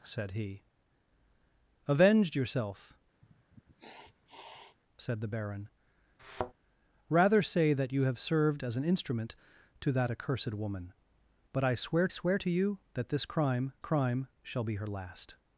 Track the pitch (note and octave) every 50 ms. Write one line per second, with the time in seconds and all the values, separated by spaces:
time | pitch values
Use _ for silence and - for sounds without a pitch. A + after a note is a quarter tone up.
0 | - - - A#2 G#2 F#2 F#2+ A2 G#2+ G2 G2 G2 _ _ _ _ _ _ _ _
1 | _ _ _ _ _ _ _ _ _ _ _ _ _ _ _ _ _ - C#3+ C#3
2 | F3+ G3 A3 A3 G#3 D#3+ - C#3+ B2+ - - C3+ A2 G2+ G2+ - - - - _
3 | _ _ _ _ - _ - _ _ _ _ - _ _ - _ - - - -
4 | - - _ _ _ _ - - - - - - - - _ _ _ _ _ -
5 | - - A#2 G#2+ A2+ G#2+ A#2 A2+ G#2+ G#2 G2+ G2 G2 - _ _ _ _ _ _
6 | _ _ _ _ - - - - - - _ _ _ _ _ _ _ _ _ _
7 | _ _ D3+ E3 F#3 G3+ A3 G#3+ - - - F3+ D#3+ D3+ D3 C3 C3+ B2 B2+ C#3
8 | C3+ C3 B2 - - - E3 D#3 D3+ D#3 D3 D3 C3 B2 A2 B2+ C#3 E3+ F#3 F3+
9 | - - B2+ A2+ A2+ A2+ - _ _ _ _ - _ _ _ _ - D3 C3 B2+
10 | B2+ A#2 A#2 - - - C3+ A2 - A#2+ G#2+ G2+ G#2+ G#2 G2+ F#2 F2 F#2 - _
11 | _ _ _ _ _ _ _ _ _ _ - C3+ C3+ B2+ B2 - - - - E3
12 | F#3 F3+ - - - F3 F#3+ G3+ - F3+ E3+ F3+ F#3+ G3+ G3+ - _ _ _ B2+
13 | A#2 - D3 C#3 - - - E3 D3+ C3+ B2+ B2 C3 C3+ - _ - - D#3+ D3
14 | C3 B2 A#2+ B2+ C3+ - _ _ _ - - B2+ A2+ A2 G#2+ G2 G#2+ G#2 G2+ G2
15 | F#2 F#2 - - - - - _ _ _ _